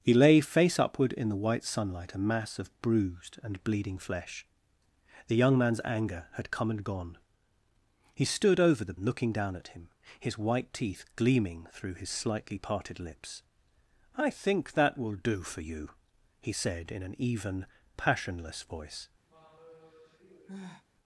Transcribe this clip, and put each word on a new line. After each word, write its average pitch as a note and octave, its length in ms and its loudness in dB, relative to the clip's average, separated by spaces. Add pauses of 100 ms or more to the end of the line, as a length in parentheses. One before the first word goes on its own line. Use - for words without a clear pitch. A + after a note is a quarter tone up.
He A#2+ 120 6
lay D3+ 260 10
face E3+ 380 4
upward C3 340 2
in A2+ 160 -2
the G2+ 60 0
white A2+ 280 0
sunlight F#2 520 -6
a G2 40 -4
mass G#2+ 380 0
of F#2+ 120 -8 (120)
bruised G2+ 640 0
and G2+ 200 -8
bleeding G2+ 360 -2
flesh. - 480 -8 (800)
The A#2 80 2
young B2+ 240 6
man's A#2 260 4
anger A2 480 -2
had - 180 -8
come A2+ 200 -2
and G#2 120 -6
gone. F2+ 360 -8 (960)
He C#3 100 0
stood F#3 340 4
over D#3+ 240 6
the F2 180 -6
looking A#2 300 0
down G2+ 240 -2
at - 140 -12
him, E2+ 200 -18 (300)
his - 180 -4
white A#2 360 0
teeth G2+ 320 -6 (100)
gleaming G#2 560 2
through F#2+ 220 -8
his - 160 -10
slightly G#2+ 480 -6
parted F#2+ 420 -6
lips. - 440 -14 (720)
"I C#4+ 140 0
think - 420 -2
that D3 260 2
will A2 180 -4
do F#2+ 280 -2
for - 180 -10
you," D#2 280 -10 (500)
he G#2+ 120 -6
said E2+ 400 -4
in F#2+ 120 -8
an F#2 160 -10
even, G#2 480 -2 (300)
passionless F2 680 -4
voice. - 460 -12 (2000)